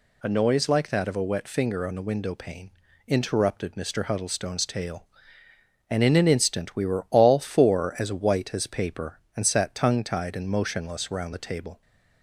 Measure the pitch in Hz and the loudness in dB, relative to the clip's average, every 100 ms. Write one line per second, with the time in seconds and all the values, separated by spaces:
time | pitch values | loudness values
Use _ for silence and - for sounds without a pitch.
0 | _ _ 107 104 113 135 143 147 147 110 | _ _ -2 2 4 2 2 0 0 -4
1 | 95 98 95 101 - - 127 92 90 92 | -2 -4 -2 -4 -2 -2 -2 -2 -4 -6
2 | 98 104 98 87 - 85 92 _ _ _ | -4 -4 -4 -8 -12 -14 -18 _ _ _
3 | - 131 123 113 98 - 92 - 90 - | -2 -2 2 2 2 0 -10 -8 -6 -6
4 | 95 98 92 - 90 90 - 101 87 82 | -4 -4 -4 -8 -6 -6 -6 -6 -8 -10
5 | _ _ - - - _ _ _ _ 113 | _ _ -20 -20 -20 _ _ _ _ 2
6 | 120 160 170 127 - 90 87 - 95 92 | 6 6 6 4 2 -2 -6 -4 -2 -2
7 | - 117 117 139 - - 123 95 87 - | 4 8 8 6 2 4 6 4 0 -4
8 | 104 95 104 95 - 98 - - 90 - | -6 0 2 2 -2 -6 -6 -4 -4 -4
9 | 80 - _ - 101 113 95 - 127 120 | -10 -12 _ -4 0 0 -2 0 2 2
10 | 110 90 87 92 95 101 101 92 85 87 | -2 -6 -6 -6 -4 -2 -2 -6 -8 -10
11 | - 95 87 92 - 87 87 90 _ _ | -8 -6 -6 -10 -8 -8 -10 -18 _ _
12 | _ _ | _ _